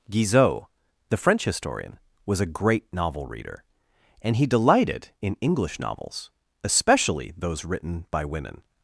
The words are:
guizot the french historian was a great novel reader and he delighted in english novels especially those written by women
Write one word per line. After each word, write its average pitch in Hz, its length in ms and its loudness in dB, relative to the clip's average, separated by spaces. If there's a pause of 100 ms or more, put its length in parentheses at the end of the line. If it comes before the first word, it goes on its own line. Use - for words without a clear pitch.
guizot 104 540 4 (460)
the 110 80 0
french - 280 2
historian 57 540 -6 (260)
was 101 140 0
a 101 60 2
great 104 460 2
novel 78 360 -4
reader 55 380 -12 (580)
and 113 140 0
he 139 100 4
delighted 131 640 2 (100)
in 101 220 -2
english 127 380 0
novels 53 500 -10 (340)
especially 98 720 2
those 82 280 -4
written 82 460 -6
by 76 140 -2
women 71 380 -8 (220)